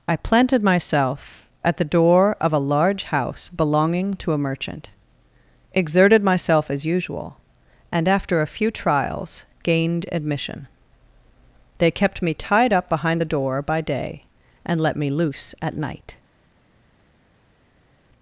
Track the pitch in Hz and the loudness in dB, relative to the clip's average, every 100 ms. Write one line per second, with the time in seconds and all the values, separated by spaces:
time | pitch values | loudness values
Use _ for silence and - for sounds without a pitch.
0 | - 170 - 226 254 254 202 175 - 147 | -2 -2 2 4 4 4 4 2 2 0
1 | 131 139 - - _ _ 170 - 156 170 | 0 -2 -12 -20 _ _ -2 0 0 4
2 | 165 180 196 - 165 151 139 147 180 196 | 6 6 4 2 0 0 0 2 2 0
3 | - 147 120 - - - 156 151 160 175 | -2 -2 -2 -6 -10 -2 0 2 2 0
4 | 196 190 - 151 139 135 - - - _ | -2 -4 -2 -2 -2 -4 -8 -10 -16 _
5 | _ _ _ _ _ _ _ 190 160 170 | _ _ _ _ _ _ _ -2 2 2
6 | 196 220 202 185 - 160 - 143 151 180 | 4 4 4 0 2 0 0 -6 -2 -4
7 | - - - - _ _ _ _ _ 170 | -4 -10 -10 -16 _ _ _ _ _ -2
8 | 165 196 - 170 151 - 190 - 180 143 | 2 0 0 0 0 -2 -2 0 0 0
9 | - - 170 - - _ - 165 165 170 | -2 -6 -8 -10 -12 _ 0 0 0 -2
10 | - 165 151 143 - - 139 _ _ _ | -4 -4 -4 -4 -6 -10 -16 _ _ _
11 | _ _ _ _ _ _ _ - 165 - | _ _ _ _ _ _ _ 0 0 2
12 | 196 - 175 156 - 208 247 185 - 156 | -2 0 -4 -4 0 2 4 2 0 -2
13 | 165 165 160 151 135 131 143 160 156 131 | 0 -2 0 -2 -2 -2 -2 -2 -2 -4
14 | - - _ _ _ _ - 165 156 - | -6 -10 _ _ _ _ -4 0 0 0
15 | 147 143 165 - - - 160 - 151 156 | -2 0 -2 -2 -6 -6 -8 -6 -8 -8
16 | - - _ _ _ _ _ _ _ _ | -16 -20 _ _ _ _ _ _ _ _
17 | _ _ _ _ _ _ _ _ _ _ | _ _ _ _ _ _ _ _ _ _
18 | _ _ | _ _